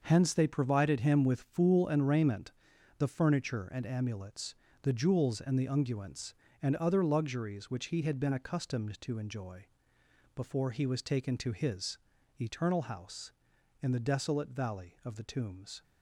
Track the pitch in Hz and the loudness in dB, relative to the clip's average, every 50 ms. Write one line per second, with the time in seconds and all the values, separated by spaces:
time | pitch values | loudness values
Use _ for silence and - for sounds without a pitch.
0 | - - 156 175 185 156 - - 160 147 - - 135 127 139 139 147 147 151 120 | 4 6 6 6 6 4 4 2 2 2 2 -2 0 2 4 2 4 4 2 2
1 | 110 147 147 143 135 131 127 - - _ _ - 175 180 185 180 180 - 151 147 | 4 4 4 6 6 4 2 0 -4 _ _ 2 4 6 6 4 4 4 2 2
2 | 139 139 147 156 160 143 110 92 87 - _ _ _ _ _ _ _ _ _ _ | 4 4 4 4 4 4 2 0 -6 -14 _ _ _ _ _ _ _ _ _ _
3 | 147 131 - - 165 156 143 135 - - 131 110 92 - - 127 117 98 127 127 | -2 -2 2 2 4 4 4 4 0 -4 -6 -6 -6 -6 -8 -8 -6 -4 -4 -2
4 | 127 123 113 98 95 101 _ - - - - _ _ _ _ _ - 139 127 110 | -2 -2 -4 -6 -10 -12 _ -12 -12 -12 -14 _ _ _ _ _ -2 -2 0 2
5 | 135 185 196 175 147 127 110 - - 135 131 131 127 131 139 143 143 120 120 104 | 2 4 4 4 4 2 0 -4 -2 0 0 0 0 2 0 0 0 0 -4 -6
6 | 98 95 - - - - - _ _ _ _ _ - 135 143 - 160 170 185 196 | -8 -10 -12 -12 -14 -14 -16 _ _ _ _ _ -2 0 0 2 2 2 4 4
7 | 185 151 147 156 156 139 127 123 113 104 101 101 - - 127 123 - - 170 165 | 4 4 2 2 0 0 -4 -6 -6 -6 -8 -10 -6 -6 -6 -6 -4 -2 -2 -2
8 | 143 156 151 127 143 139 139 127 _ - - 170 - _ - 117 107 107 101 - | 0 0 -2 0 0 0 0 -2 _ -4 -6 -6 -4 _ -4 -2 -2 -4 -8 -8
9 | - - 120 110 107 104 - 107 92 90 90 90 98 _ _ _ _ _ _ _ | -8 -6 -6 -6 -6 -8 -8 -10 -10 -10 -14 -16 -18 _ _ _ _ _ _ _
10 | _ _ _ _ _ _ _ - 123 - - 135 131 131 110 123 143 127 127 127 | _ _ _ _ _ _ _ -10 -8 -4 -2 -2 -2 -2 -2 -2 -2 -2 -2 -4
11 | - - 143 135 - 135 127 - - 127 104 - - 127 101 95 - - - _ | -2 -2 -2 0 0 0 -2 -2 -2 -6 -4 -2 -2 -2 -2 -4 -8 -8 -10 _
12 | _ _ _ _ _ _ _ _ 123 113 - - 160 175 185 175 131 - 113 87 | _ _ _ _ _ _ _ _ -8 -8 -4 -2 0 0 0 0 -2 -4 -10 -12
13 | 90 - - - - - _ _ _ _ _ _ _ _ _ _ - 127 127 123 | -12 -16 -16 -16 -16 -16 _ _ _ _ _ _ _ _ _ _ -2 0 0 0
14 | 113 139 139 139 - - 147 147 143 135 123 131 131 117 104 95 90 90 _ _ | 0 0 -2 0 0 -2 -2 -2 -4 -6 -4 -4 -4 -4 -4 -8 -10 -16 _ _
15 | _ 123 107 110 107 - - 135 120 101 90 95 98 - - - _ _ _ _ | _ -12 -10 -10 -14 -6 -6 -4 -4 -4 -8 -12 -14 -16 -16 -18 _ _ _ _